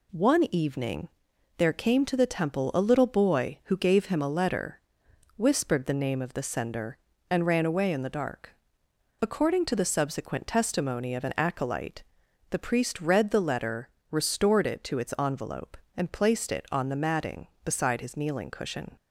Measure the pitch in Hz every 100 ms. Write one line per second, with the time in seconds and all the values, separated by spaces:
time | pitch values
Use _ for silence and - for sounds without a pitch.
0 | _ 165 208 330 330 175 151 135 117 78
1 | 175 _ _ _ _ - 170 - 226 254
2 | 277 254 247 - 151 139 135 175 208 247
3 | 254 202 196 143 123 - - 190 175 196
4 | 196 170 143 156 185 - - - _ _
5 | _ _ _ - 240 277 - 147 131 139
6 | 135 131 127 135 - - 117 113 110 -
7 | _ _ _ 180 170 165 165 170 196 143
8 | 131 151 131 - - _ _ _ _ _
9 | _ _ 220 - 311 370 339 220 180 -
10 | 147 - - 143 - 226 226 - 139 123
11 | 123 123 131 - 165 - 123 78 - -
12 | - _ _ _ _ 180 - 240 247 -
13 | 160 190 208 214 165 123 113 113 - _
14 | _ 156 - - 202 214 123 113 - 135
15 | 120 - 139 135 - 67 - - _ -
16 | 180 - 208 226 - - - 135 135 139
17 | 156 160 101 - - _ - - 135 117
18 | - - 147 135 73 - - - - -
19 | _